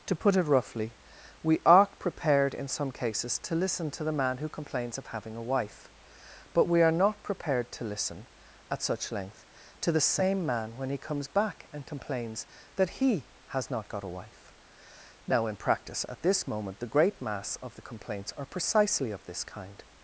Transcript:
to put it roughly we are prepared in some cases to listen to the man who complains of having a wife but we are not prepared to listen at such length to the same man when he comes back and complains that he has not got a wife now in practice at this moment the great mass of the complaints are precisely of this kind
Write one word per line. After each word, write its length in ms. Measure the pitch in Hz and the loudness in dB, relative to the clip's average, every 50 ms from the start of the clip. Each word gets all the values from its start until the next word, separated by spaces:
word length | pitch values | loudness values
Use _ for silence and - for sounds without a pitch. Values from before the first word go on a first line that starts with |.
| _ | _
to 80 | - 185 | -2 -4
put 200 | - - 208 185 | 4 4 4 4
it 80 | 190 170 | 4 4
roughly 540 | 147 143 131 - - - 117 110 113 - - - - - - - - - - - | 6 4 4 4 2 -4 -4 -4 -4 -6 -14 -20 -20 -20 -20 -20 -20 -18 -4 2
we 160 | 160 160 - - | 2 2 6 8
are 220 | 147 170 190 202 | 8 10 10 8
prepared 640 | - - - - 175 - - - 160 143 139 139 139 - | 6 0 -4 -4 -4 -4 0 2 4 6 6 6 2 0
in 140 | - 139 | -4 -6
some 240 | 135 - - 147 139 | -6 -4 -4 -4 -4
cases 480 | - - 131 117 110 - - 120 - - | -2 -2 -2 -2 -2 -2 -4 -4 -6 -6
to 160 | - - 175 | -4 -2 -2
listen 360 | 165 180 185 - - 170 151 | 0 0 0 -2 -2 -4 -6
to 120 | - - 156 | -4 -2 -2
the 80 | 156 | -2
man 260 | 156 147 135 127 127 | 0 2 0 0 0
who 120 | 123 147 151 | -2 -4 -6
complains 480 | - - 147 - - 127 120 120 113 | -6 -8 -10 -4 -4 -4 -4 -4 -6
of 100 | 135 - | -10 -10
having 280 | - - 110 - 110 110 | -8 -8 -8 -8 -6 -8
a 80 | 117 117 | -8 -4
wife 460 | 117 131 131 110 104 - - - - - - - - - - - - - - - - - | 0 0 0 0 -2 -8 -18 -20 -20 -20 -20 -20 -20 -20 -20 -20 -20 -20 -20 -20 0 2
but 120 | 170 - | 2 4
we 180 | 170 170 170 | 6 6 6
are 100 | 165 165 | 6 6
not 320 | 160 165 185 214 208 - - | 6 4 2 2 2 -2 -6
prepared 480 | - 190 - - 156 135 123 120 - - | -6 -6 -4 -2 0 0 0 0 -2 -6
to 100 | - 123 | -8 -6
listen 440 | 107 101 - - - 82 90 117 - - - - - - - - - | -4 -4 -4 -6 -6 -8 -10 -14 -16 -20 -20 -20 -20 -20 -20 -8 -8
at 100 | - - | -6 -4
such 300 | - - 120 - - - | -2 -4 -4 -4 -4 -6
length 340 | 120 104 95 98 - - - - - - - - - - | -4 -4 -4 -6 -10 -16 -20 -20 -20 -20 -20 -20 -14 -4
to 100 | - 175 | -2 0
the 80 | 156 160 | 2 2
same 460 | - - - - 190 190 196 196 175 | 2 2 0 2 2 2 2 0 0
man 300 | 147 123 117 110 113 113 | 0 0 -2 -2 -6 -6
when 140 | 127 135 131 | -6 -4 -4
he 80 | 139 | -4
comes 300 | 139 - - 151 143 139 | -6 -4 -4 -4 -4 -4
back 420 | - - 196 220 202 - - - - | 0 0 0 0 0 -4 -10 -18 -12
and 140 | - 147 135 | -12 -12 -10
complains 600 | - 151 135 - - 139 123 117 113 110 - - - - - - - - | -8 -10 -10 -6 -4 -4 -4 -4 -6 -8 -10 -12 -14 -18 -20 -20 -10 0
that 140 | - 190 180 | 0 0 0
he 360 | - - 269 269 220 151 - - - - - | 2 2 2 2 2 2 -2 -8 -20 -20 -16
has 220 | - - 135 123 - | -4 -4 -4 -2 -2
not 180 | 135 113 104 | -4 -4 -4
got 160 | - - 101 101 | -4 -8 -6 -6
a 40 | |
wife 460 | 92 87 92 95 107 - - - - - - - - - - - - - - - - - - - | -6 -8 -8 -10 -14 -18 -20 -20 -20 -20 -20 -20 -20 -20 -20 -20 -20 -20 -20 -20 -20 -20 -16 -4
now 180 | - 143 117 113 | 0 0 0 0
in 100 | 110 104 | 0 -4
practice 500 | - - 135 113 - - 101 90 - - - | -4 0 0 0 0 -2 -10 -8 -8 -8 -8
at 120 | 113 - | -8 -2
this 260 | - 175 196 - - | 0 0 0 0 -2
moment 320 | 139 113 107 104 98 92 - | -4 -4 -4 -4 -6 -6 -8
the 80 | 120 | -10
great 340 | 110 - 147 165 202 - - | 0 4 4 4 4 2 -4
mass 340 | 131 113 104 98 98 - - | -6 -4 -4 -4 -6 -8 -10
of 180 | - - 120 - | -8 -10 -12 -12
the 60 | - | -14
complaints 520 | - - 117 107 - - 110 101 95 - - | -14 -14 -14 -12 -8 -8 -8 -6 -8 -10 -10
are 100 | - 139 | -10 -10
precisely 640 | - - 180 - - - 214 208 202 - - 143 113 | -8 -6 -6 -4 2 2 2 2 2 0 -2 -2 -4
of 140 | 104 92 - | -4 -8 -10
this 180 | - 87 - - | -12 -10 -10 -10
kind 400 | - - 107 92 95 98 - - - - - | -10 -10 -12 -12 -12 -14 -18 -20 -20 -20 -20